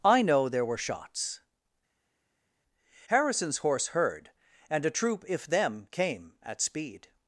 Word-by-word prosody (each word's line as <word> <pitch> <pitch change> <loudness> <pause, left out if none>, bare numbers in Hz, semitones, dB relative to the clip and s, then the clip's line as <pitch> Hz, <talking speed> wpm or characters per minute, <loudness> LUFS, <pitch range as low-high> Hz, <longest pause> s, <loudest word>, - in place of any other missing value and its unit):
I 230 +5 +8
know 140 -8 +4
there 125 -1 0
were 120 -1 -3
shots. - - -4 1.7
Harrison's 235 - +3
horse 140 -4 +1
heard - - -1 0.4
and 155 0 -1
a 160 - +3
troop 225 -1 -1
if 170 -3 -3
them 105 - 0
came 165 - -3
at - - -6
speed. 155 0 -3
155 Hz, 130 wpm, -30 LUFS, 130-195 Hz, 1.7 s, I